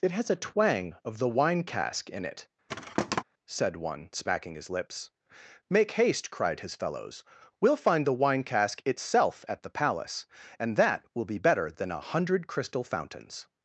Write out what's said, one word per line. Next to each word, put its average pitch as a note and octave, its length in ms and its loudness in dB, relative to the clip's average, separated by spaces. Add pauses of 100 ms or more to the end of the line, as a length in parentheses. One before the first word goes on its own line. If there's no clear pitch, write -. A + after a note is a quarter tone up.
"It F#3 60 2
has G3 220 -2
a F#3 40 4
twang C#3 600 0 (100)
of A2 140 -6
the B2 100 2
wine D#3 340 4
cask E2+ 460 -4
in F#2+ 160 -6
it," - 220 -10 (1000)
said F#2 300 -2
one, D#2+ 360 -8
smacking F2+ 400 -4
his D2+ 160 -12
lips. - 400 -4 (640)
"Make G#3 180 4
haste!" - 400 2
cried E2+ 300 -2
his - 160 -10
fellows: C2 480 -8 (380)
"we'll C4 160 6
find D#3+ 280 4
the C#3 60 4
wine C3 320 2
cask G#2 400 0
itself C3+ 640 2
at G#2 140 -6
the F#2 80 -10
palace, A2 560 -2 (340)
and A#2 160 -2
that F#3 380 2
will A#2 100 -2
be G2+ 140 -4
better F#2+ 340 4
than F#2 200 -4
a D#2 100 -6
hundred F3 440 0
crystal B2 380 -4
fountains." - 640 -8 (160)